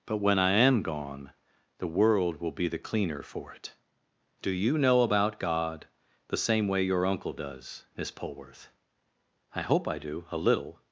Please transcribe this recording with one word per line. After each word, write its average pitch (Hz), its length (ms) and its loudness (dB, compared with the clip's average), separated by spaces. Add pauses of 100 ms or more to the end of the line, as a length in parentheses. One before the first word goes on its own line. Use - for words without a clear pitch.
"But 110 120 -2
when 101 220 4
I 92 120 4
am 117 300 4
gone 71 520 -6 (440)
the 90 100 -4
world 92 500 2
will 82 140 -2
be 87 160 -2
the 80 100 -2
cleaner 82 460 -2
for - 300 -10
it. - 240 -18 (680)
Do 98 80 -2
you 104 280 0
know 127 240 4
about 104 380 2
God 82 460 -2 (420)
the - 80 -2
same 110 320 0
way 95 140 0
your 92 240 0
uncle 95 260 -2
does, 69 520 -12 (120)
Miss 90 140 -6
Polwarth?" 69 580 -12 (840)
"I 87 80 -4
hope 170 260 2
I 78 100 -2
do 80 320 -6
a 87 60 -4
little. 82 440 0 (120)